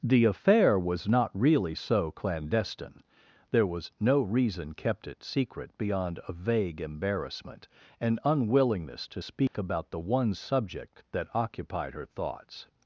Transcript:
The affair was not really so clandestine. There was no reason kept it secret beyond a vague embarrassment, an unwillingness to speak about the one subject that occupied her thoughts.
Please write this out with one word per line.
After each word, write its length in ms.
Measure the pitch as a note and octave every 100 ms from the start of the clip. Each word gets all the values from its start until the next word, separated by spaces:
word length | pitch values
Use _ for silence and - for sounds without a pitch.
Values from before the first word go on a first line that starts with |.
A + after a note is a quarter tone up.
The 220 | A2+ B2
affair 540 | A2+ F#2+ - A3+ E3+ G2
was 280 | F2 F2 G2+
not 220 | B2 A2+
really 440 | F#2+ C3 D3+ F2
so 340 | D#2+ - A2 D#2+
clandestine. 920 | - G2+ E2 D#2 A2+ G#2 - C#2+ - _ _ _ _ _
There 160 | A#2+ G2
was 240 | E2+ - _
no 240 | A2 C#3+
reason 500 | G2+ A#2+ A#2+ F2+ D2+
kept 320 | D#2 A#2 G2+
it 180 | D#2+ C2+
secret 540 | - C3+ B2+ - C#2 -
beyond 420 | G#2 F#2+ F2+ E2+ -
a 60 |
vague 480 | E2+ F#2+ A#2 F#2 D#2+
embarrassment, 880 | D#2 D2+ G2 G2 C2+ - - A#1+ - _ - _
an 180 | A#2 A2+
unwillingness 840 | C#3 D#3 A2 C3+ B2+ G2+ D2+ B1 -
to 120 | G2+
speak 400 | - - C3+ -
about 320 | F#2 F2 -
the 80 | E2+
one 380 | E2+ B2+ A#2+
subject 680 | F#2 - C3+ G#2 C#2 B1 - _
that 220 | F#2 E2
occupied 600 | A#2 A2+ - - F#2 C#2
her 100 | D2+
thoughts. 600 | C#2+ - D#2 A#1+ - - - _